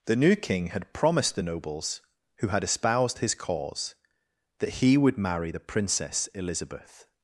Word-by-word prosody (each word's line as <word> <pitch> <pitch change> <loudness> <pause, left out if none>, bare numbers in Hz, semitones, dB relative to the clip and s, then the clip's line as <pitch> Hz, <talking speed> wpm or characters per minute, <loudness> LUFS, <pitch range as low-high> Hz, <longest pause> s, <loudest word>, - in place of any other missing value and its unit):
The 110 - +2
new 160 - +7
King 95 - -2
had 90 +1 -8
promised 150 -3 +3
the 100 - -2
nobles 80 -3 -5 0.4
who - - -1
had - - 0
espoused 120 +2 +2
his 120 -3 +1
cause - - -5 0.6
that - - -3
he 130 +1 +6
would 135 -5 +5
marry 85 -4 -2
the 80 0 -8
Princess 100 0 0
Elizabeth. 90 -4 -8
100 Hz, 160 wpm, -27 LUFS, 85-130 Hz, 0.6 s, new